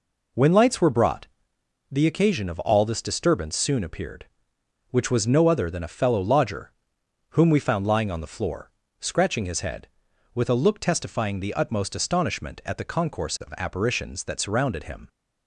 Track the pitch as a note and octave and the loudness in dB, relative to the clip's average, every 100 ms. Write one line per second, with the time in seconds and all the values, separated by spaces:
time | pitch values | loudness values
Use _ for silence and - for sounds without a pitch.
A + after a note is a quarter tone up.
0 | _ _ _ - C#3+ F#3+ B3 - E3 A#2 | _ _ _ 2 6 6 4 4 2 4
1 | G2 B1 - _ _ _ _ _ _ C3+ | 2 2 -12 _ _ _ _ _ _ 0
2 | D#3 D#3 G#3 D3+ F#2 E2 - G#2 G#2+ A2+ | 0 2 0 2 -4 -4 4 4 4 -2
3 | - - F3 D#3+ D#2 - - C3+ E2+ - | -4 0 2 2 -2 -4 -2 -2 -2 -8
4 | D2 - - _ _ _ _ _ _ B2 | -10 -10 -20 _ _ _ _ _ _ -2
5 | - A#2+ G#2+ C#3 E3 D#3 E2+ F2 D#2+ - | 2 0 4 4 4 2 -2 -4 -8 -2
6 | B2+ A2+ F#2 C#3+ A#2+ D2 - _ _ _ | 0 0 2 2 2 -4 -14 _ _ _
7 | _ _ _ - E3 D3+ - G#2+ G2 G#2+ | _ _ _ 2 4 4 2 -2 0 0
8 | G#2+ E2 D#2+ - G2 - - _ _ _ | 0 -4 -8 -6 -4 -6 -12 _ _ _
9 | - - F3+ - F2+ E2+ E2 A1+ - _ | -4 0 0 0 -4 -4 -6 -8 -14 _
10 | _ _ _ A#2+ B2 B2 F3 G#3 - E3 | _ _ _ -4 0 4 2 2 -2 -2
11 | - - G#2+ G2 G2 - D#3 A2 G2 F#2+ | -4 -4 -2 -2 -4 -4 -2 -2 -4 -6
12 | - F3 D3+ - C#2 - - G2 - - | -2 0 -2 -4 -10 -10 -10 -8 -4 -4
13 | E3+ - D2+ - - - F2+ F#2 A#2 - | -4 -4 -6 -6 -10 -8 -6 -2 -2 -2
14 | A1+ C#2 - D#2 - A2 C#3 E2 - A1+ | -6 -10 -8 -6 -2 -2 -2 -4 -10 -14
15 | B1+ _ _ _ | -14 _ _ _